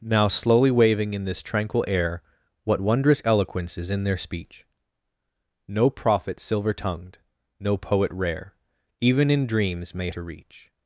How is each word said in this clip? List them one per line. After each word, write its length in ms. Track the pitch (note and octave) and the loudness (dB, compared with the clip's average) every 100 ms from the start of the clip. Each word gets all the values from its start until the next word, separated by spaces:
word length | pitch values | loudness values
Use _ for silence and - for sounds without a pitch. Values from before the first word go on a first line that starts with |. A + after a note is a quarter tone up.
Now 240 | A2+ A2 G#2 | 2 2 2
slowly 420 | - - A#2 C3+ | 0 4 4 6
waving 420 | A#2+ A2+ G#2 G#2 | 6 4 4 -2
in 120 | G2+ | -4
this 180 | F#2+ F#2 | -4 -6
tranquil 420 | - G#2+ G#2+ A#2+ - | -4 -4 -2 -2 0
air, 360 | F#2 E2+ E2+ _ _ _ _ | 0 0 -4 _ _ _ _
What 180 | G#2+ G2 | -2 0
wondrous 420 | G2 A#2+ C#3 C#3+ | 2 2 2 2
eloquence 520 | A2+ A2 F#2 F2+ F2 - | 2 2 0 -4 -8 -8
is 120 | F2 | -4
in 160 | G2+ | -2
their 120 | G2 F#2 | -2 -2
speech! 480 | - E2+ D#2+ - _ _ _ _ _ _ _ _ _ _ - | -4 -10 -12 -20 _ _ _ _ _ _ _ _ _ _ -6
No 220 | G2+ B2+ | 0 0
prophet'' 500 | - A#2 G2+ - F2+ - | 2 0 0 -2 -10 -4
silver 240 | G#2+ G#2 | -2 -2
tongued," 440 | G2+ G2+ E2+ F2+ - _ _ _ _ | -2 -4 -6 -12 -20 _ _ _ _
no 160 | G2+ | -2
poet 340 | G2+ - G2 F#2+ | -2 0 0 0
rare, 420 | F#2 F2+ E2 - _ _ _ _ _ | -2 -4 -4 -10 _ _ _ _ _
Even 280 | B2 C3 C#3+ | 2 2 2
in 160 | C#3+ | 2
dreams 480 | B2+ A2 G2 F2 F2 | 0 0 0 -4 -8
may 160 | F#2 F2+ | -6 -6
to 140 | F2 | -8
reach. 500 | E2+ D#2+ _ - _ _ | -12 -14 _ -20 _ _